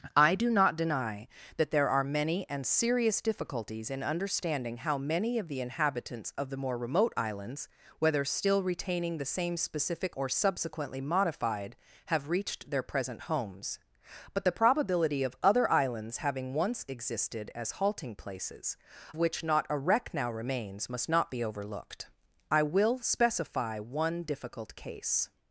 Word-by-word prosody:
I 150 +5 +9
do 235 +4 +1
not 195 -6 +6
deny 130 -10 -2 0.3
that 160 - +1
there 145 -2 +4
are 135 0 +4
many 150 +6 -1
and 140 -1 -4
serious 235 - +4
difficulties 110 - -3
in 135 0 -4
understanding 155 -8 -1
how 145 +4 -1
many 170 - 0
of 210 -6 -2
the 140 -4 -4
inhabitants 125 -4 -2
of 140 -1 -3
the 135 - -6
more 130 -2 -2
remote 145 - +2
islands, 110 +5 -4 0.3
whether 155 -3 +3
still 195 +6 +2
retaining 175 -2 -2
the 140 - -4
same 175 +4 -1
specific 165 +3 -1
or 135 -1 -2
subsequently 155 -7 0
modified, 140 - 0 0.3
have 155 -2 -1
reached 180 -4 -2
their 140 -3 0
present 130 -2 -3
homes. 105 - -4 0.5
But 195 - -1
the 185 - +4
probability 180 - +3
of 130 - -3
other 210 +7 +6
islands 115 -4 +1
having 130 -3 -3
once 195 +10 0
existed 115 -4 -2
as 115 -1 -3
halting 195 - -2
places, 95 -1 -5 0.4
which 165 0 0
not 155 -1 +3
a 150 - 0
wreck 200 - +2
now 120 -5 -1
remains, 110 -4 -4
must 125 +5 -2
not 165 +1 +3
be 120 -2 -3
overlooked. 105 -1 -7 0.4
I 155 +1 +6
will 205 +11 +3
specify 165 - +1
one 160 +9 -2
difficult 125 -7 -7
case. - - 0
145 Hz, 155 wpm, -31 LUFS, 125-175 Hz, 0.5 s, I